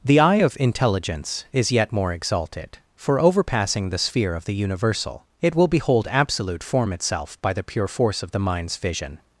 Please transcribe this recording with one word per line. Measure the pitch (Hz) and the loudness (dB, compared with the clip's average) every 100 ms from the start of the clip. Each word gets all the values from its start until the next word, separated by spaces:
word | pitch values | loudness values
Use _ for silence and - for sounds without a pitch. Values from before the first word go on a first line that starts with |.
The | 131 143 | 6 6
eye | 156 208 | 6 6
of | 160 - | 2 2
Intelligence | 127 - 127 95 - 78 - - - | 0 2 0 0 -2 -6 -8 -10 -4
is | 135 110 | -2 2
yet | 120 107 | 2 2
more | 107 92 | 0 -2
exalted; | 85 - 95 78 - 80 - _ | -2 -2 -2 -4 -10 -14 -18 _
for | _ - 135 | _ -2 4
overpassing | 170 190 - 117 98 107 95 | 4 4 0 0 0 -2 -2
the | 90 | -2
sphere | - 127 98 | -2 0 0
of | 85 | -2
the | - | -4
universal, | 101 98 92 113 104 - - _ _ | -2 -2 0 0 0 -6 -10 _ _
it | 170 | 0
will | 165 175 | 2 2
behold | 165 - 120 104 | 2 2 2 2
absolute | 131 143 - 95 85 | 0 0 -2 -4 -6
form | - 131 107 | -2 0 0
itself | 87 - 87 73 - | -2 -4 -4 -6 -4
by | 98 | -2
the | 95 | -2
pure | - 117 98 | -4 -4 -4
force | - 117 - | 0 0 0
of | 90 | -6
the | 101 | -2
mind's | 98 87 85 | -2 -2 -4
vision. | - 92 80 69 73 _ _ | -4 -4 -4 -8 -12 _ _